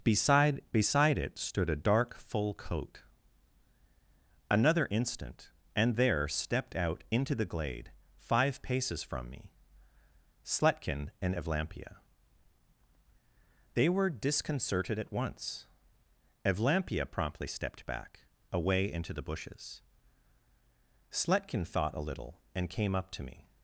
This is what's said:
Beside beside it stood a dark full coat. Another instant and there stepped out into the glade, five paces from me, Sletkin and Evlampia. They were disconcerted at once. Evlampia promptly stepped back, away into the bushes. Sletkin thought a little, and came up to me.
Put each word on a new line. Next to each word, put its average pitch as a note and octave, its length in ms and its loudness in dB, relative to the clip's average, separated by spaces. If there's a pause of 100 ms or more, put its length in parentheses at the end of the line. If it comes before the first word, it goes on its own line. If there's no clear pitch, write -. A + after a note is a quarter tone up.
Beside C#3+ 580 4 (100)
beside C#3+ 480 4
it - 180 -4
stood - 320 0
a D#2 60 4
dark G#2+ 400 4
full G#2 400 -2
coat. - 480 -6 (1500)
Another C#3 400 4
instant G2+ 640 -4 (240)
and A2+ 200 4
there G2+ 320 4
stepped - 480 -4
out E2 360 -2
into C3 240 0
the A2 100 0
glade, C#2+ 460 -6 (260)
five C3 460 0
paces B2+ 400 -4
from B1 260 -8
me, - 240 -14 (920)
Sletkin D2+ 680 0 (120)
and F#2 140 0
Evlampia. D#2+ 640 -4 (1800)
They C#3 160 4
were F#3+ 200 2
disconcerted B2 880 -2
at G#2+ 140 -8
once. - 560 -6 (800)
Evlampia A2 640 2
promptly D2 380 -4
stepped - 380 -8
back, A#1 360 -8 (300)
away F#2 400 2
into E2+ 220 -4
the D2+ 80 -4
bushes. - 600 -10 (1300)
Sletkin - 560 0
thought D#2 300 0
a D2+ 100 -4
little, A#1+ 320 -8 (160)
and F2+ 140 0
came G2+ 260 0
up F#2 160 -2
to - 120 -10
me. - 260 -14 (140)